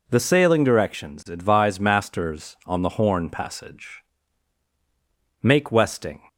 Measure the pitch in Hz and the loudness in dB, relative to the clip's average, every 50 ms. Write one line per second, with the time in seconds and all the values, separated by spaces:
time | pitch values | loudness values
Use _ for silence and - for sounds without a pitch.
0 | _ _ 123 120 - - 180 185 180 175 165 156 147 131 120 110 101 87 - - | _ _ 0 0 2 2 2 4 4 4 4 4 4 4 4 2 2 0 -4 -12
1 | - 78 73 82 - - 85 87 90 101 104 107 107 107 92 92 101 104 104 104 | -14 -14 -16 -16 -14 -12 -12 -6 0 2 2 4 4 0 0 0 0 2 2 2
2 | 101 - - 98 85 80 76 76 - - - _ _ - 90 90 90 87 - - | 0 -4 -6 -6 -4 -4 -6 -8 -14 -18 -20 _ _ -4 -2 -2 -2 -2 0 0
3 | 110 104 95 87 85 78 - - - - - - - - - - - - - - | 2 2 2 0 -2 -6 -8 -10 -10 -10 -12 -16 -16 -18 -20 -20 -20 -20 -20 -20
4 | _ _ _ _ _ _ _ _ _ _ _ _ _ _ _ _ _ _ _ _ | _ _ _ _ _ _ _ _ _ _ _ _ _ _ _ _ _ _ _ _
5 | _ _ _ _ _ _ _ _ - 113 139 151 147 - 113 113 107 - - - | _ _ _ _ _ _ _ _ 2 2 2 2 2 2 2 2 2 2 -2 -10
6 | - 82 76 - _ _ _ | -12 -12 -12 -12 _ _ _